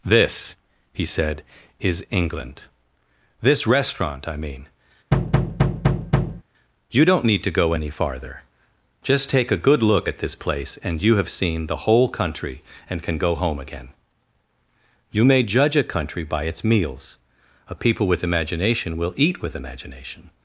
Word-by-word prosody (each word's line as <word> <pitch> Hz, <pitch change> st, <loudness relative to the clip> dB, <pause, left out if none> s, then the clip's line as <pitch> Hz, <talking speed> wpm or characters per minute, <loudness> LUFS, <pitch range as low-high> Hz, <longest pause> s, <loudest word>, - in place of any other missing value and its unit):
"This," -, -, +3 dB, 0.4 s
he -, -, -3 dB
said, 75 Hz, -1 st, -1 dB, 0.4 s
"is 90 Hz, -3 st, -1 dB
England 85 Hz, -4 st, -4 dB, 0.8 s
this 140 Hz, +2 st, +4 dB
restaurant, 95 Hz, -, +1 dB
I 80 Hz, -, -5 dB
mean. 70 Hz, -2 st, -10 dB, 2.2 s
You 145 Hz, +6 st, +6 dB
don't 180 Hz, -9 st, +4 dB
need 105 Hz, -3 st, +3 dB
to 100 Hz, -, -1 dB
go 85 Hz, 0 st, +2 dB
any 75 Hz, -2 st, -3 dB
farther. 75 Hz, -4 st, -6 dB, 0.6 s
Just 135 Hz, 0 st, +3 dB
take 130 Hz, -2 st, +2 dB
a -, -, 0 dB
good 140 Hz, -3 st, +5 dB
look 105 Hz, -4 st, +3 dB
at -, -, -4 dB
this -, -, -4 dB
place 70 Hz, -2 st, -5 dB
and 85 Hz, -1 st, -5 dB
you 110 Hz, +2 st, +5 dB
have 95 Hz, -4 st, 0 dB
seen 80 Hz, -3 st, -1 dB
the -, -, -5 dB
whole 120 Hz, +3 st, +5 dB
country 65 Hz, -, -5 dB, 0.2 s
and 90 Hz, -3 st, -6 dB
can 85 Hz, -1 st, -3 dB
go 85 Hz, +1 st, +1 dB
home 80 Hz, -3 st, -2 dB
again. 65 Hz, -2 st, -13 dB, 1.2 s
You 110 Hz, +2 st, +2 dB
may 130 Hz, 0 st, +7 dB
judge 135 Hz, +7 st, +2 dB
a 145 Hz, -, +4 dB
country 80 Hz, 0 st, -5 dB
by 75 Hz, -1 st, -4 dB
its 80 Hz, 0 st, -6 dB
meals. 110 Hz, -6 st, -1 dB, 0.5 s
A -, -, -9 dB
people 115 Hz, -3 st, +1 dB
with 90 Hz, -1 st, 0 dB
imagination 85 Hz, +3 st, 0 dB
will 85 Hz, +2 st, -3 dB
eat 160 Hz, +6 st, +2 dB
with -, -, -6 dB
imagination. 65 Hz, -1 st, -12 dB
85 Hz, 155 wpm, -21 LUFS, 80-115 Hz, 2.2 s, may